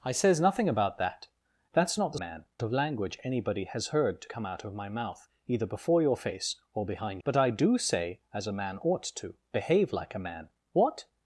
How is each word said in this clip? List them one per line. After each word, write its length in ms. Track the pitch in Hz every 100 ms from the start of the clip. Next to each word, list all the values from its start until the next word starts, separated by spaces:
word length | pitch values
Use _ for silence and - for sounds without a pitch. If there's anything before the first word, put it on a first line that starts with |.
"I 80 | -
says 280 | 127 196 165
nothing 280 | 180 196 196
about 300 | 110 101 -
that. 300 | 90 - - _ _ _ _
That's 240 | 160 185 -
not 140 | 180
the 80 |
man 300 | 156 85 82 - -
of 100 | 113
language 460 | 127 151 123 95 -
anybody 400 | 127 127 107 101
has 240 | 92 117 -
heard 340 | 151 127 90
to 80 | -
come 180 | 117
out 200 | 101 90
of 100 | 107
my 140 | 104 101
mouth, 400 | 110 110 - - _ -
either 180 | 120
before 380 | 107 104 - 170
your 140 | 151 120
face 400 | 104 92 - - _
or 100 | -
behind. 380 | 104 95 107 95
But 100 | 143
I 160 | 135 131
do 260 | 107 170 247
say 440 | - 95 85 90 _
as 140 | 104 104
a 60 |
man 260 | 101 98 95
ought 200 | 165 180 - -
to 180 | 98 - _
behave 400 | - - 170 127
like 240 | 92 85
a 40 | 101
man. 300 | 90 82 78 _ _
What! 360 | 165 262 - - _